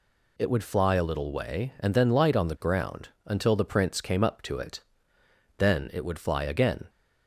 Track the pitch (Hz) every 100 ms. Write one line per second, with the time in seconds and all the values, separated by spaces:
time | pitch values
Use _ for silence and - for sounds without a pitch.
0 | _ _ _ - 110 117 - 104 95 92
1 | 82 78 73 71 - 80 131 - 101 120
2 | 123 123 160 123 82 78 82 92 53 50
3 | - _ - 101 113 104 95 104 92 -
4 | - 92 107 - - 69 - - _ _
5 | _ _ _ _ _ _ 98 82 64 87
6 | 87 80 - 73 71 71 123 - - _
7 | _ _